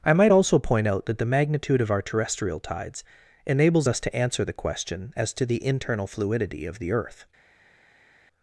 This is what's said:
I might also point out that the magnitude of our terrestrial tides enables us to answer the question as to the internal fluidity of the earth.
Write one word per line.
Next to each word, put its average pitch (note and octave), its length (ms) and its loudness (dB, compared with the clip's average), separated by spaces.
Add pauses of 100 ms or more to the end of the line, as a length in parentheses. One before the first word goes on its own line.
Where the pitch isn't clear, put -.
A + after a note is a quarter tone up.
I D#3 100 4
might G3+ 200 6
also F#3+ 280 6
point A2 280 2
out G2 200 -2
that A2 100 -2
the A#2+ 80 -2
magnitude C#3+ 560 0
of G#2+ 100 0
our G2+ 100 0
terrestrial G#2 600 -4
tides - 420 -10 (420)
enables D3+ 440 4
us A#2 140 0
to - 140 -4
answer B2 300 -2
the F2 80 -4
question F2 640 -8
as A2+ 180 -4
to C3 120 -2
the A#2+ 180 -2
internal B2+ 440 -2
fluidity G#2 580 -4
of E2+ 140 -10
the E2+ 100 -4
earth. G#2 360 -4 (1160)